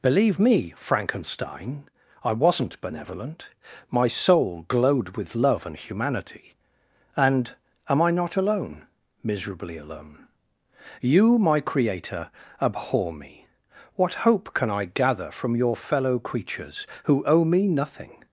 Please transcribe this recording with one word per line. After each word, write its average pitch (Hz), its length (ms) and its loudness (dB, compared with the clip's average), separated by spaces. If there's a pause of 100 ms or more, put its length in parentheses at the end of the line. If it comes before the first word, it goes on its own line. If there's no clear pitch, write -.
Believe 170 380 2
me, 190 360 4
Frankenstein, 101 1120 -6 (340)
I 117 80 0
wasn't 120 480 2
benevolent; 92 720 -10 (420)
my 123 160 4
soul 110 640 2
glowed 123 480 0
with 98 180 -8
love 117 300 2
and 80 100 -8
humanity; 107 800 -8 (640)
and 135 380 2 (340)
am 139 120 2
I 170 100 4
not 175 260 -2
alone, 190 500 -2 (380)
miserably 92 520 -6
alone? 76 520 -16 (720)
You, 208 360 6
my 165 220 4
creator, 98 720 -2 (300)
abhor 104 520 -2
me; - 340 -18 (480)
what - 280 -2
hope 226 300 2
can 113 180 0
I 101 140 -2
gather 101 460 0
from 120 260 -2
your 120 180 2
fellow 131 420 0
creatures, - 680 -8 (160)
who 147 220 2
owe 165 180 6
me 180 240 2
nothing? 143 640 -4